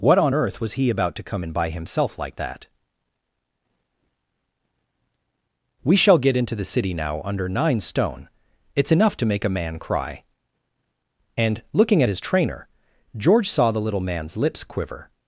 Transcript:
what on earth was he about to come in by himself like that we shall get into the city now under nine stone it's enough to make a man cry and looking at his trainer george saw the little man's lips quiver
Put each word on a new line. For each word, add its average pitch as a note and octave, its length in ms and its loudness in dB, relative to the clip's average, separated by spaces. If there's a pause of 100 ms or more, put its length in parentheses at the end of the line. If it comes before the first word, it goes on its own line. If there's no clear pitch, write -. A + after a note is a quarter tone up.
what C#3+ 160 6
on D3 180 2
earth B2+ 280 -2
was A2 140 -4
he C3 160 0
about F#2+ 260 -2
to - 80 -12
come F#2+ 180 -4
in E2 140 -6
by E2+ 160 -2
himself E2+ 480 -4
like C#2 180 -8
that C2+ 320 -10 (3250)
we F#3+ 120 4
shall F#3+ 220 6
get B2+ 180 2
into B2 180 0
the G2+ 120 -4
city F#2+ 280 0
now D2+ 300 -4
under F#2+ 240 -4
nine A#2+ 320 0
stone D2+ 480 -4 (480)
it's C#3+ 160 2
enough F#3+ 240 4
to - 80 -4
make G#2 220 0
a G2 40 0
man E2 300 -4
cry D2 440 -4 (1120)
and A2+ 340 -2
looking F#3+ 300 4
at A2+ 80 4
his F#2+ 120 -2
trainer A#2 480 -2 (480)
george F#3 320 4
saw A#2+ 220 2
the G#2+ 100 0
little G#2 200 -2
man's F2 360 -4
lips C#3 280 -2
quiver - 480 -8 (160)